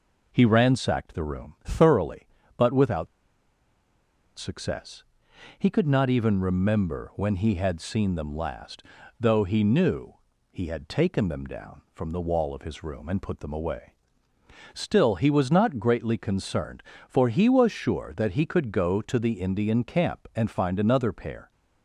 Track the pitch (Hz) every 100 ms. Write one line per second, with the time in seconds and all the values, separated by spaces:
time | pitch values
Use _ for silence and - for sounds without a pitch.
0 | _ _ _ - 120 113 127 131 - 71
1 | - - 76 67 76 - - - 160 120
2 | 73 - _ _ _ - 120 131 135 85
3 | 85 _ _ _ _ _ _ _ _ _
4 | _ _ _ - - - - - - -
5 | _ _ _ - - - 196 - 156 135
6 | 135 127 110 98 92 92 98 107 90 64
7 | 57 - 101 95 113 90 95 82 - 110
8 | 101 85 76 73 80 57 - - - -
9 | - _ 117 110 92 110 104 143 175 73
10 | - _ _ _ _ - 82 82 73 -
11 | 175 - 95 71 67 60 50 - _ -
12 | 82 87 85 85 76 69 82 73 80 67
13 | 76 95 - 90 78 78 80 64 - _
14 | _ _ _ _ _ - - - - 208
15 | 135 90 143 147 127 175 226 131 110 120
16 | 113 113 - 98 - 107 76 62 - -
17 | - 143 127 113 226 262 240 - - 78
18 | - 76 110 95 165 185 123 101 87 98
19 | - 123 117 98 92 95 104 117 120 170
20 | 156 64 - - 113 - 90 92 107 131
21 | 120 - 80 57 - _ _ _